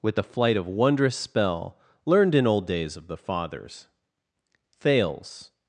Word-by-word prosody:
With 110 Hz, 0 st, -1 dB
a 105 Hz, -, +1 dB
flight 115 Hz, +1 st, 0 dB
of 95 Hz, -4 st, -2 dB
wondrous 130 Hz, +6 st, +2 dB
spell, 105 Hz, -10 st, -3 dB, 0.3 s
Learned 185 Hz, +1 st, +5 dB
in 135 Hz, -4 st, +4 dB
old 105 Hz, -4 st, +1 dB
days 85 Hz, -5 st, -5 dB
of 80 Hz, +1 st, -19 dB
the 80 Hz, -2 st, -10 dB
fathers. 85 Hz, -4 st, -9 dB, 0.9 s
THALES. -, -, -1 dB
105 Hz, 150 wpm, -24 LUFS, 90-130 Hz, 0.9 s, Learned